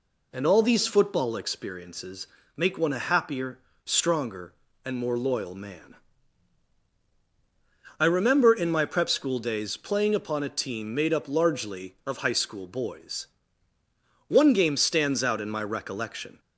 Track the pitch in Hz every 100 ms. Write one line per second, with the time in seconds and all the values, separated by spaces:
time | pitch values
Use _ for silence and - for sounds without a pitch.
0 | _ _ _ 131 143 208 220 226 - 202
1 | 202 175 123 113 - - 107 92 87 -
2 | 92 95 - _ _ - 180 - 160 127
3 | - 170 - 135 131 123 _ _ - -
4 | 170 160 123 95 87 _ _ _ 131 123
5 | 123 120 131 120 92 95 101 87 - -
6 | _ _ _ _ _ _ _ _ _ _
7 | _ _ _ _ _ _ _ _ - -
8 | 160 175 214 277 240 226 170 160 147 175
9 | - - 135 127 117 107 104 - - 202
10 | 208 208 202 147 143 139 135 113 107 123
11 | 160 160 - 151 170 104 107 95 92 _
12 | - 131 131 113 - 104 92 120 113 80
13 | - - - _ _ _ _ _ _ _
14 | _ _ _ 208 302 196 165 139 - 160
15 | 147 131 127 110 107 107 104 107 - 101
16 | 113 - 95 95 _